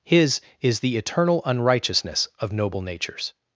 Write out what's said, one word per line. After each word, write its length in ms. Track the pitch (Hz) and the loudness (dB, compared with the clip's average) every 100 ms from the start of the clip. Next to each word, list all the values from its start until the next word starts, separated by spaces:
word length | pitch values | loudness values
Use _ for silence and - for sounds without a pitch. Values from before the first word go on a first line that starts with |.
His 380 | - 170 151 - _ _ | 4 4 4 0 _ _
is 180 | 127 113 | -2 0
the 180 | 131 117 | 0 -2
eternal 460 | - - 175 170 | -2 0 2 0
unrighteousness 800 | - 123 120 123 - 90 85 - - _ | 0 0 2 2 2 -2 -2 -6 -6 _
of 120 | 110 | -6
noble 300 | 107 104 98 | -2 -2 -2
natures. 520 | 92 87 - - - _ _ | -6 -6 -8 -8 -12 _ _